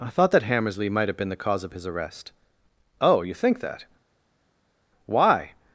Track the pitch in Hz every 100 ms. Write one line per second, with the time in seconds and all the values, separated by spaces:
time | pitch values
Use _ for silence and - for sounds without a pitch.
0 | 120 - 185 185 107 120 110 98 104 107
1 | 104 92 98 95 107 101 90 92 90 85
2 | 82 - - _ _ _ _ _ _ _
3 | 156 127 87 - 247 233 71 - - _
4 | _ _ _ _ _ _ _ _ _ _
5 | - 110 202 113 76 _ _